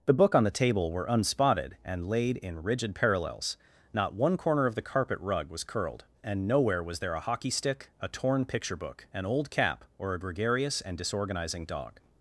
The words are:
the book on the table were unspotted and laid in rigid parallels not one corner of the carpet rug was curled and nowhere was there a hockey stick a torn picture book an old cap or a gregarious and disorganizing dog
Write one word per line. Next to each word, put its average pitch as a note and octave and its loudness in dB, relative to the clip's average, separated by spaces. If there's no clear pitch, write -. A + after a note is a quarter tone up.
the C#3+ 6
book F#3+ 6
on C3 8
the G#2 4
table G2+ 2
were F2 -2
unspotted A2 2
and F2+ -4
laid A#2+ 0
in E2 -8
rigid A2+ -2
parallels E2+ 0
not G2 0
one D3+ 2
corner D3 2
of A2+ 0
the A2 -2
carpet - -2
rug F2 -2
was E2 -8
curled E2+ -4
and G2 -2
nowhere A2 4
was E2+ -6
there F2+ -2
a D#2+ -4
hockey A#2+ -4
stick - -4
a - -6
torn C3 0
picture G2 -4
book D2+ -10
an F#2+ -4
old C#3 -2
cap G2+ 0
or G2 -4
a F2 -4
gregarious A#2 -2
and F2+ -8
disorganizing F2 -4
dog C#2 -8